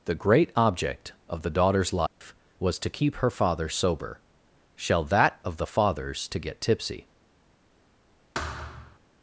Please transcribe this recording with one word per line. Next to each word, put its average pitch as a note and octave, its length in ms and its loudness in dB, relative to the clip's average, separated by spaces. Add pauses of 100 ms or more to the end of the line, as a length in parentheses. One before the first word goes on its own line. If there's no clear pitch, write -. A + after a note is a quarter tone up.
The F2 100 -2
great G2+ 400 4
object G2 580 0 (160)
of E2 140 -6
the F2 60 -2
daughter's F#2 440 4
life - 420 -4 (240)
was F#2 200 0
to - 100 -4
keep D3 280 -2
her B2+ 120 0
father E2 400 0
sober; D#2 520 -2 (540)
shall E2+ 300 0
that G#2 380 2
of F2 140 -6
the E2 100 -4
father's D2 600 -2
to F#2 120 -6
get D2 220 -10
tipsy. - 460 -4 (2250)